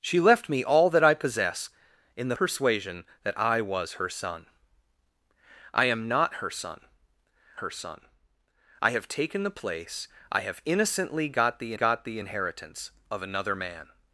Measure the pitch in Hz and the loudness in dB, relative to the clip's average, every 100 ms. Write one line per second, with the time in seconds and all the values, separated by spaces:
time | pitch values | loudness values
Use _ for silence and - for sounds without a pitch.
0 | - 175 180 240 - 135 123 151 175 160 | 0 4 6 6 4 -2 4 6 8 8
1 | 156 156 139 110 90 - - _ _ _ | 6 6 0 0 -2 -2 -10 _ _ _
2 | _ - 127 120 180 - 135 107 95 87 | _ -8 -4 0 -2 2 2 2 -2 -12
3 | - - 104 - 113 113 104 95 85 - | -14 -6 -6 0 2 2 0 -2 -4 -4
4 | 92 - 92 82 - _ _ _ _ _ | -6 -4 -6 -8 -14 _ _ _ _ _
5 | _ _ _ _ - - - 110 127 113 | _ _ _ _ -20 -20 -4 0 2 0
6 | 113 123 165 - 92 - 90 78 - _ | 0 0 0 -2 -8 -8 -10 -12 -20 _
7 | _ _ _ _ _ - 87 - 90 78 | _ _ _ _ _ -10 -10 -8 -12 -14
8 | _ _ _ _ _ _ _ - 110 120 | _ _ _ _ _ _ _ 0 0 0
9 | - - 156 190 202 - 101 82 85 - | -4 -4 -2 -2 -4 -4 -6 -4 -6 -12
10 | - - - 101 101 87 - 185 214 - | -12 -18 -4 -4 -2 -6 -2 0 0 0
11 | 185 156 151 135 117 - 117 110 113 117 | -4 -4 -2 2 0 0 -8 0 0 0
12 | - 110 98 104 92 - 80 - - _ | -4 -8 -6 -4 -4 -6 -14 -14 -14 _
13 | _ 104 95 98 101 95 90 82 71 _ | _ -8 -4 -4 -2 -2 -4 -10 -16 _
14 | _ | _